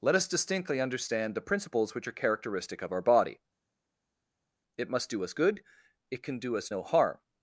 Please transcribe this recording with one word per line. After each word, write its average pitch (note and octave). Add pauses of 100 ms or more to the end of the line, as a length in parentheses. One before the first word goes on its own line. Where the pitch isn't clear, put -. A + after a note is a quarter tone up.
Let C#3+
us F#3
distinctly F3+
understand A#2
the G#2
principles G#2
which A#2+
are A#2
characteristic G#2+
of F2
our F#2
body. G#2+ (1400)
It B2
must B2
do G#2
us F2
good; G3 (480)
it B2+
can C3
do A#2+
us G2+
no F#2+
harm. C3 (240)